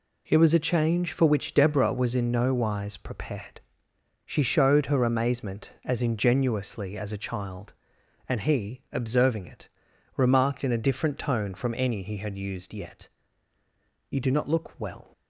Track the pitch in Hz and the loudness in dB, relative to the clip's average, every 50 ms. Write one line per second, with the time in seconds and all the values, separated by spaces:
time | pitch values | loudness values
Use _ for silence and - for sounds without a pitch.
0 | _ _ _ _ _ - 156 156 165 156 160 165 - - 175 160 151 160 170 175 | _ _ _ _ _ 2 4 6 6 6 4 2 2 2 0 2 2 2 2 0
1 | 180 175 - - 170 147 151 135 - - - 143 139 156 147 143 117 104 113 120 | -2 -4 2 2 4 4 4 2 0 2 4 4 4 6 4 2 2 2 2 0
2 | 127 120 120 127 120 120 120 120 120 131 131 123 117 107 104 101 101 101 - - | 0 0 0 0 0 2 2 2 2 2 0 0 0 0 -2 -4 -4 -6 -8 -8
3 | _ - - - - - 107 98 - - _ - _ _ _ _ _ _ _ _ | _ -10 -8 -8 -8 -8 -8 -10 -10 -14 _ -20 _ _ _ _ _ _ _ _
4 | _ _ _ _ _ - - 156 135 - - 151 139 135 143 147 135 - 143 131 | _ _ _ _ _ -4 -2 0 0 2 4 4 4 6 4 4 2 2 0 2
5 | 123 117 117 117 117 120 123 - - 98 95 98 - - - _ _ - 127 110 | 2 2 2 0 0 0 0 -2 -4 -8 -8 -10 -12 -16 -20 _ _ -4 -2 0
6 | 120 117 117 107 - 117 123 139 135 127 113 101 95 - - - 101 92 101 98 | 0 -2 0 2 2 2 4 4 2 0 0 -2 -4 -6 -6 -6 -8 -8 -6 -8
7 | 101 98 104 104 - - 117 107 101 95 92 92 - - _ _ _ _ _ _ | -6 -6 -6 -6 -6 -6 -6 -6 -6 -6 -8 -10 -14 -16 _ _ _ _ _ _
8 | _ _ _ _ _ - 131 110 95 143 151 123 101 101 127 - _ _ - 131 | _ _ _ _ _ -6 -4 -2 0 0 0 0 -2 -6 -10 -12 _ _ -6 -4
9 | 120 110 113 123 127 131 110 104 90 67 - _ - _ _ _ _ _ _ _ | -4 2 2 4 4 4 2 -2 -8 -10 -16 _ -20 _ _ _ _ _ _ _
10 | _ _ _ - 131 127 131 131 127 139 131 - - 131 120 113 110 139 127 - | _ _ _ 0 2 4 4 4 4 2 0 -2 -2 -2 -2 0 0 0 0 0
11 | - 151 139 - - - 131 113 104 98 95 - - 120 117 - 127 127 117 101 | -2 -2 -2 -2 -2 -2 0 0 -2 -4 -4 -4 -4 -4 -2 0 -2 -2 -2 -4
12 | 92 95 107 101 101 107 98 98 98 98 95 90 - - - 104 87 - - _ | -4 -6 -6 -6 -6 -6 -6 -4 -4 -4 -4 -6 -8 -8 -8 -10 -10 -10 -12 _
13 | - - _ _ _ _ _ _ _ _ _ _ _ _ _ _ _ _ _ _ | -20 -20 _ _ _ _ _ _ _ _ _ _ _ _ _ _ _ _ _ _
14 | _ _ - 135 120 131 131 147 - - 156 160 - - - - 110 92 - - | _ _ -6 -2 0 0 0 0 0 0 -2 -2 -2 -8 -10 -8 -8 -8 -8 -10
15 | - - _ _ _ | -18 -20 _ _ _